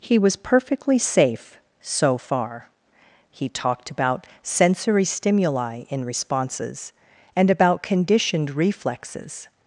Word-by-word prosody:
He 235 - +3
was 200 -3 +4
perfectly 260 +1 +1
safe 125 - +1 0.2
so 135 -4 +1
far. 120 -2 -6 0.6
He 135 - -7
talked 125 -1 -4
about 130 -1 -2 0.2
sensory 185 +3 +2
stimuli 145 - -1
in 135 -2 -5
responses, 125 - -5 0.4
and 190 +1 +4
about 180 -2 +4
conditioned 180 -6 +1
reflexes. 185 +6 -4
160 Hz, 105 wpm, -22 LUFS, 125-195 Hz, 0.6 s, was